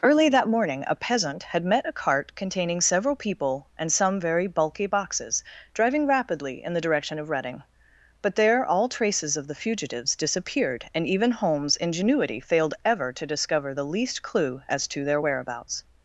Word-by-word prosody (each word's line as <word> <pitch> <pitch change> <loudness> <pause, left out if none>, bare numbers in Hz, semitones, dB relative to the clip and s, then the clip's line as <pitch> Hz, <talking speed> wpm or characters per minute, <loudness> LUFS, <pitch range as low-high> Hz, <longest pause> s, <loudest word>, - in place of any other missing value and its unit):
Early 300 +5 +7
that 255 -5 +5
morning 215 -12 0
a 155 - +1
peasant 155 -6 -1
had 170 0 -2
met 225 - +2
a 325 - -4
cart 135 - 0
containing 180 -3 -3
several 185 +12 +4
people 140 - -4
and 160 +1 -2
some 195 +3 +4
very 170 +1 +1
bulky 165 +2 -1
boxes 200 - -1 0.3
driving 270 +7 +2
rapidly 170 - -1
in 165 - -6
the 170 - 0
direction 155 -2 -1
of 150 +1 -9
Reading, 130 -4 -5 0.6
but 205 -2 -1
there 225 +4 +5
all 205 +7 +2
traces 205 - 0
of 150 -2 -7
the 150 -2 -9
fugitives 200 - -2
disappeared, 155 - -1
and 165 +1 0
even 200 +6 +3
Holmes' 155 -11 +2
ingenuity 190 - 0
failed 160 -3 +1
ever 220 - +1
to 155 +5 -8
discover 150 -2 -1
the 140 0 -4
least 215 - -2
clue 130 -1 -2
as 140 - 0
to 145 - -6
their 145 +1 +1
whereabouts. 130 -5 -3
170 Hz, 175 wpm, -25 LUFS, 145-220 Hz, 0.6 s, Early